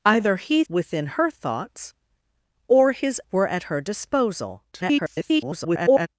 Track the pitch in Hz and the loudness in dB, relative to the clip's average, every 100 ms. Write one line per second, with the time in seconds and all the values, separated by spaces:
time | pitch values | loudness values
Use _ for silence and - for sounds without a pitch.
0 | 208 226 208 185 - 311 311 175 165 160 | 4 2 2 -2 0 0 0 -2 -2 -4
1 | 143 - 330 - 131 117 208 - - _ | -4 -2 -2 -2 -6 -6 -8 -14 -18 _
2 | _ _ _ _ _ _ - 262 269 254 | _ _ _ _ _ _ 4 6 6 2
3 | 277 247 - 185 196 180 - 143 147 208 | -4 -4 -4 -2 0 -2 -4 -6 -6 -8
4 | - 277 233 170 101 87 _ - 185 294 | -2 0 0 -2 -10 -12 _ -8 -2 0
5 | 165 - - 311 277 294 165 170 175 269 | -2 -8 0 0 0 -8 -2 0 4 2
6 | 165 | 2